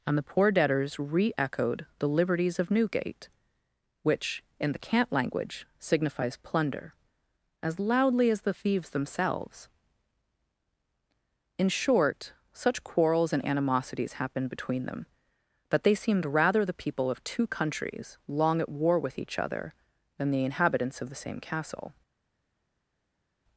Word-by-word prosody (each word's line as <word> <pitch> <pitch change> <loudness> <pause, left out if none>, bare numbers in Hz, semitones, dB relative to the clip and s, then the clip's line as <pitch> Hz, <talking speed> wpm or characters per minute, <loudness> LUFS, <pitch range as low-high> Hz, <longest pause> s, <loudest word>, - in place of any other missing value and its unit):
And 145 0 +2
the 145 - 0
poor 195 +8 +4
debtors 145 -6 +2
re 170 +10 +1
echoed 135 +2 -1
THE 145 - +1
LIBERTIES 175 +3 +2
OF 185 +2 0
NEWGATE, 220 -1 0 0.7
which, - - 0 0.2
in 150 - 0
the - - -6
cant 240 +1 +1
language, - - -2
signifies 145 -6 -1
plunder, 155 -5 -3 0.7
as 160 +3 -4
loudly 245 +3 +4
as 215 -3 +1
the 200 - 0
thieves 195 -3 -2
themselves. 140 0 -3 1.9
In 185 - +3
short, 250 +8 +2 0.2
such 245 0 -1
quarrels 165 0 +3
and 145 - 0
animosities 130 -3 -1
happened 130 0 -4
between 130 0 -4
them, - - -8 0.6
that 150 - +3
they 205 - +6
seemed 200 -5 0
rather 180 +9 +4
the 180 - -3
people 135 -5 -3
of 125 - -6
two 235 -1 -1
countries 155 -8 -5
long 160 +3 +2
at - - -2
war 165 +4 +2
with 135 -5 -5
each - - -7
other - - -4 0.5
than 140 0 0
the 135 -1 +1
inhabitants 140 -2 +1
of - - -6
the 140 - -13
same - - -8
castle. 160 -3 -7
160 Hz, 140 wpm, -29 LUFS, 140-190 Hz, 1.9 s, they